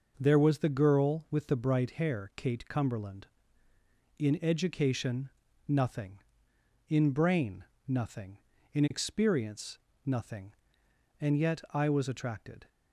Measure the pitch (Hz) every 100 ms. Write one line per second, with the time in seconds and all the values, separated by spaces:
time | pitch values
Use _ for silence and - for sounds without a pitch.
0 | _ - 135 147 151 147 160 135 147 143
1 | 143 160 - 151 - 131 131 127 123 -
2 | 160 113 98 - 135 117 - 151 139 117
3 | 101 98 - _ _ _ _ _ _ _
4 | _ _ 147 139 165 160 180 - 143 127
5 | 131 123 135 _ _ _ - 143 127 -
6 | 95 101 _ _ _ _ _ _ _ 151
7 | 151 135 170 180 117 92 - _ - 127
8 | 110 - 95 104 _ _ _ 147 147 -
9 | - - 220 156 107 104 - - _ _
10 | 135 127 - 107 98 _ _ _ _ _
11 | _ _ 147 143 160 165 - 143 147 143
12 | 127 123 127 107 - - - _ _